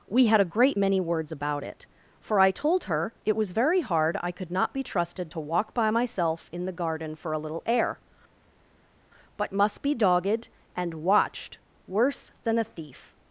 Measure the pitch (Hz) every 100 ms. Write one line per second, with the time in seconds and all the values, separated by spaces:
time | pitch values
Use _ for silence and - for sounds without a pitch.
0 | _ 240 226 214 185 208 269 202 196 190
1 | 170 165 156 147 147 143 113 - - _
2 | _ _ - 214 190 190 302 370 - 156
3 | 190 _ - 220 196 180 269 370 247 165
4 | 156 - 175 - 160 185 - 269 262 196
5 | 175 - 170 170 147 170 220 - 220 226
6 | 240 - 170 165 - 180 180 175 165 160
7 | 156 156 165 156 151 156 - 240 131 -
8 | _ _ _ _ _ _ _ _ _ _
9 | _ - _ - 208 196 208 - 277 262
10 | 196 180 185 226 - _ _ - 175 160
11 | 165 202 135 - - - _ _ - 190
12 | 262 - - _ 226 196 165 - 151 127
13 | - _ _